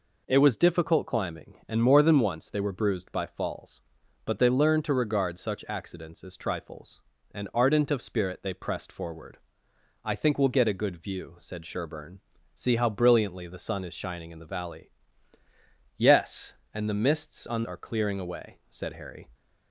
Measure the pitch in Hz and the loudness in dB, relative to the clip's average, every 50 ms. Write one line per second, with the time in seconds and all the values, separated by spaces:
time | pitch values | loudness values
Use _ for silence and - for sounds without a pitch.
0 | _ _ _ _ _ - 127 139 143 143 117 _ - 175 170 - 160 - 165 143 | _ _ _ _ _ 4 6 6 8 6 6 _ 2 4 4 2 2 2 2 0
1 | 98 - - 113 95 87 80 80 - - - - _ - 110 113 117 123 139 147 | 2 0 0 0 0 -2 -6 -10 -14 -18 -20 -20 _ -2 0 2 6 8 8 8
2 | 147 160 160 139 117 98 82 82 - - - 101 101 101 92 - 110 104 95 90 | 8 6 6 6 4 2 0 -4 -10 -6 -4 -4 -4 -4 -2 0 0 0 0 0
3 | - - - 92 85 - - - 95 87 82 - - - - - _ _ _ _ | -6 -6 -4 -4 -4 -4 -4 -4 -4 -4 -4 -8 -14 -18 -18 -20 _ _ _ _
4 | _ _ _ _ _ - 110 - 127 123 127 131 147 156 156 156 151 - 139 127 | _ _ _ _ _ -4 0 2 4 4 4 4 4 4 4 2 2 0 0 0
5 | 120 104 110 104 95 90 87 - - 110 104 - - - 107 95 - - - 85 | 0 0 0 0 0 -2 -4 -6 -6 -6 -6 -6 -8 -8 -8 -8 -8 -10 -12 -12
6 | 82 80 82 - - 95 - - - 110 90 85 - - - - - - - - | -12 -12 -14 -14 -10 -10 -10 -6 -4 -4 -4 -4 -6 -12 -16 -14 -14 -16 -16 -16
7 | _ _ _ _ _ _ - 104 101 - - 117 123 139 151 151 147 - 147 123 | _ _ _ _ _ _ -10 -8 -8 -2 2 2 4 4 4 4 2 2 0 -2
8 | - - _ 117 101 92 87 - - 98 90 _ - - 95 87 - - - - | -2 -2 _ 0 0 0 -4 -4 -6 -6 -6 _ -4 -4 -4 -4 -6 -12 -8 -6
9 | 95 85 82 80 - 69 - _ _ _ _ _ _ _ _ _ _ _ _ _ | -6 -6 -6 -8 -12 -16 -18 _ _ _ _ _ _ _ _ _ _ _ _ _
10 | _ 107 107 - - 156 143 - 135 131 117 135 120 110 101 92 107 98 87 85 | _ -4 -4 0 2 0 2 4 2 2 4 4 4 4 2 0 -2 -4 -4 -6
11 | - 101 95 92 82 71 85 - - - 95 85 80 - - 90 85 76 76 76 | -6 -6 -6 -6 -6 -10 -14 -16 -12 -10 -10 -10 -10 -8 -6 -6 -6 -6 -8 -10
12 | 76 80 92 95 _ _ _ _ _ _ _ - - 127 120 113 120 113 104 98 | -10 -12 -16 -18 _ _ _ _ _ _ _ -4 0 0 2 2 2 -2 0 4
13 | 120 123 120 113 107 98 87 92 90 85 90 90 - - 107 98 92 87 - - | 4 6 6 6 4 0 -4 -8 -10 -10 -10 -10 -6 -4 -4 -4 -4 -6 -8 -8
14 | - 92 87 85 82 82 85 80 80 82 98 90 90 87 80 82 85 _ _ _ | -6 -6 -6 -8 -8 -10 -12 -14 -10 -8 -6 -6 -6 -6 -10 -12 -16 _ _ _
15 | _ _ _ _ _ _ _ _ _ _ _ _ _ _ _ _ _ _ _ - | _ _ _ _ _ _ _ _ _ _ _ _ _ _ _ _ _ _ _ 2
16 | 110 127 143 113 98 - - - - - - _ _ _ _ 107 107 107 101 104 | 6 6 6 6 4 -2 -6 -6 -6 -8 -12 _ _ _ _ -4 -4 -2 -2 0
17 | 110 131 156 151 - - - - - - 117 113 113 90 90 - - - 117 110 | 2 2 0 0 -4 -8 -10 -10 -8 -4 -4 -4 -4 -6 -8 -12 -10 -6 -2 -2
18 | 107 104 98 98 92 87 87 78 - - - _ _ _ - - - 80 76 - | -2 -2 -2 -4 -6 -6 -8 -8 -10 -14 -18 _ _ _ -10 -8 -8 -8 -8 -10
19 | 78 69 65 78 - - - _ _ _ _ _ _ _ | -14 -14 -14 -16 -20 -20 -20 _ _ _ _ _ _ _